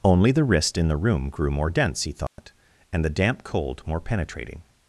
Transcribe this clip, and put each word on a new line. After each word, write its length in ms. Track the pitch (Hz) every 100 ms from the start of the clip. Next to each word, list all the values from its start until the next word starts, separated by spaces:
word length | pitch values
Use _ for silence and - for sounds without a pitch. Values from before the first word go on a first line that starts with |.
Only 280 | 98 90 110
the 120 | 143
wrist 360 | 139 82 - -
in 80 | 80
the 100 | 76
room 320 | 107 85 69
grew 220 | - 73
more 180 | 71 78
dense, 340 | 87 120 64
he 120 | -
thought, 400 | 69 67 - - _ _ _ _
and 100 | 87
the 60 | 80
damp 340 | 76 101 127
cold 380 | - 101 71 65 -
more 140 | 80
penetrating. 640 | - 110 78 - - 82 - _